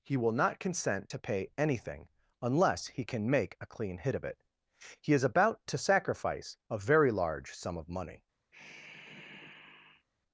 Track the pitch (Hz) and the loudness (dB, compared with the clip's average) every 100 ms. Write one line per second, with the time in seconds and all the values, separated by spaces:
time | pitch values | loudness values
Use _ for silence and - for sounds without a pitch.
0 | - 135 113 117 185 - 190 175 139 98 | -2 2 2 4 2 0 -4 -2 0 -2
1 | - - - 101 - - 151 117 - 73 | -4 -10 -2 -2 -2 0 0 0 -6 -12
2 | 82 _ _ _ 123 139 180 90 - - | -16 _ _ _ 0 4 4 2 -6 -8
3 | 117 117 107 139 92 - - - 104 87 | -4 -2 2 2 0 -6 -14 -6 -6 -4
4 | 135 101 69 - _ _ _ _ - - | -4 -4 -6 -10 _ _ _ _ -20 -10
5 | - 143 123 175 214 - - 151 - 190 | 2 4 4 4 4 0 -6 -2 4 4
6 | - 107 90 71 - - _ 110 98 156 | 2 -2 -2 -4 -8 -18 _ -6 4 6
7 | 139 101 85 73 67 - 101 85 78 90 | 6 4 0 -2 -8 -8 -6 -6 -6 -8
8 | 80 - _ _ _ - - - - - | -8 -12 _ _ _ -20 -20 -20 -20 -20
9 | - - - - - - - - - _ | -20 -20 -20 -20 -20 -20 -20 -20 -20 _
10 | _ _ _ | _ _ _